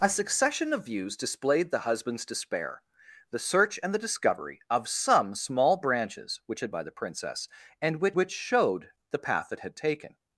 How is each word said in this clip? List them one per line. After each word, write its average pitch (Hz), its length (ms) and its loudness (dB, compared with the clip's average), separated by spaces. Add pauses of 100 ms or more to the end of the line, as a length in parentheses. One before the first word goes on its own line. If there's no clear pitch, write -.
A 196 60 4
succession 285 640 0
of 202 120 -6
views 101 300 -4
displayed 147 540 0
the 123 160 -2
husband's 117 400 -2
despair, 85 560 -6 (480)
the 120 80 -6
search 196 460 2
and 190 100 -2
the 214 60 -2
discovery 90 680 0
of 117 220 0
some 120 460 4
small 135 420 2
branches 120 720 -2
which 113 140 -4
had 113 100 -4
by 85 140 -4
the 78 80 -8
princess - 560 -6 (340)
and 156 180 0
which 190 180 2
which 185 200 2
showed 131 580 2 (220)
the - 80 -2
path 98 300 0
that 107 120 -8
had - 160 -10
taken. - 440 -4 (180)